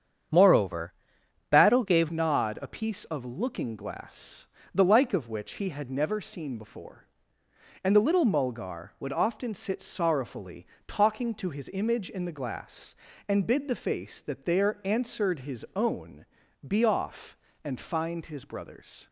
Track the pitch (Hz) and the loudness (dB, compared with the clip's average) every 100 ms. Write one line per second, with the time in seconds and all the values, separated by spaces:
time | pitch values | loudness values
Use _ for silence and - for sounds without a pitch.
0 | _ _ _ 160 196 131 95 85 85 _ | _ _ _ 8 8 8 4 -4 -6 _
1 | _ _ _ _ _ 147 185 247 208 165 | _ _ _ _ _ 8 8 6 4 2
2 | 160 165 160 139 110 110 135 - 220 202 | 4 0 2 2 0 -2 -10 -6 -6 -6
3 | - 147 123 131 247 254 123 107 101 - | -6 -6 -6 -4 -4 -2 -4 -4 -6 -8
4 | - - - - - _ - - 185 220 | -12 -18 -18 -18 -20 _ -6 2 6 6
5 | 277 175 117 110 - - 196 143 127 131 | 4 -2 -2 -6 -6 -6 -6 -4 -6 -2
6 | 156 214 - - 151 117 107 98 85 - | 0 -2 -6 -10 -8 -8 -10 -14 -14 -18
7 | _ _ _ _ _ _ - - 190 208 | _ _ _ _ _ _ -20 -6 4 4
8 | 226 359 254 160 131 117 95 85 95 _ | 6 4 4 2 0 -4 -8 -8 -10 _
9 | 135 143 208 - 240 208 - 185 - - | -4 0 0 -2 -8 -6 -6 -6 -8 -2
10 | 170 151 123 120 92 85 - - - - | 0 0 -2 -8 -10 -12 -16 -20 -10 2
11 | 208 - 233 220 185 143 - 190 220 233 | 2 2 -6 -4 -4 -6 -6 -4 0 -2
12 | 180 190 180 143 123 90 - - - - | -2 -6 -6 -4 -6 -6 -10 -16 -18 -20
13 | - - - 202 160 277 285 226 190 120 | -20 -16 0 0 2 0 0 -4 -2 -4
14 | 190 - - 131 - 180 202 202 190 226 | -4 -10 -8 -4 0 2 2 0 -2 -2
15 | 247 - 196 160 131 120 - 196 233 110 | -2 -2 0 0 -4 -8 -6 -2 -2 -2
16 | 85 76 - _ _ _ 135 208 226 151 | -8 -16 -20 _ _ _ -2 2 4 2
17 | 78 - - - _ _ 151 127 - 160 | -2 -8 -20 -20 _ _ -6 -6 -4 -2
18 | 165 170 156 147 - 107 87 - - - | -2 -4 -6 -12 -8 -10 -10 -14 -18 -20
19 | - | -20